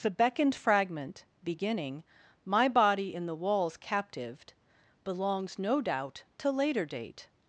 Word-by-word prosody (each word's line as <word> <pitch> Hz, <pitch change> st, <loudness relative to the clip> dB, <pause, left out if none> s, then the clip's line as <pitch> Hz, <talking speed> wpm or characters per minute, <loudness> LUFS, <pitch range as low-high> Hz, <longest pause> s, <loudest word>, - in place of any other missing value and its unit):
The 220 Hz, -, +1 dB
beckoned 255 Hz, -, +3 dB
fragment, 190 Hz, -, +1 dB, 0.2 s
beginning 170 Hz, -4 st, -4 dB, 0.4 s
'My 210 Hz, +6 st, +5 dB
body 205 Hz, -7 st, +4 dB
in 175 Hz, 0 st, -6 dB
the 165 Hz, -1 st, -5 dB
walls 180 Hz, -1 st, 0 dB
captived,' 160 Hz, -, -5 dB, 0.5 s
belongs, 190 Hz, 0 st, -3 dB
no 235 Hz, +10 st, +1 dB
doubt, 135 Hz, -, -4 dB
to 280 Hz, -, 0 dB
later 275 Hz, -, +1 dB
date. 125 Hz, -6 st, -11 dB
195 Hz, 130 wpm, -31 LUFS, 165-220 Hz, 0.5 s, My